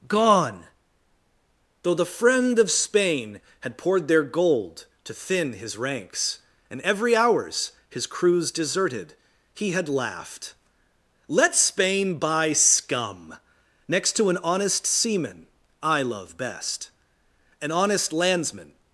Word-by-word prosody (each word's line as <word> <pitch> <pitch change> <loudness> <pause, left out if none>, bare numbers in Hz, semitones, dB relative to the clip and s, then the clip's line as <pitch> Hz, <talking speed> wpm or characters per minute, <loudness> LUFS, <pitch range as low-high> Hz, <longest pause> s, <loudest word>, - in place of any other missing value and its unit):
Gone! 190 - +3 1.2
Though 175 - +1
the 175 0 0
friend 245 +5 +2
of 230 - +5
Spain 140 - +1 0.2
had 125 -1 -10
poured 185 +1 -1
their 160 -1 +4
gold 175 - -1 0.2
To - - -11
thin 175 -8 -3
his 110 -1 -10
ranks, 130 +1 -4 0.3
and 130 - -12
every 215 - +1
hours 230 +1 +1 0.2
his - - -5
crews 175 -2 0
Deserted, 165 +4 -3 0.4
he 205 -3 -4
had 185 -2 -2
laughed 135 -4 -6 0.7
"Let 345 0 +3
Spain 195 - +3
buy 160 +1 0
scum! 115 - +3 0.5
Next 180 +4 +1
to 215 -4 +2
an 180 - 0
honest 185 +3 -1
seaman 160 - 0 0.3
I 155 -2 +1
love 100 -9 -8
best - - -6 0.7
An 150 +1 -5
honest 195 +2 +1
landsman. 160 - -1
175 Hz, 120 wpm, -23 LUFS, 135-195 Hz, 1.2 s, of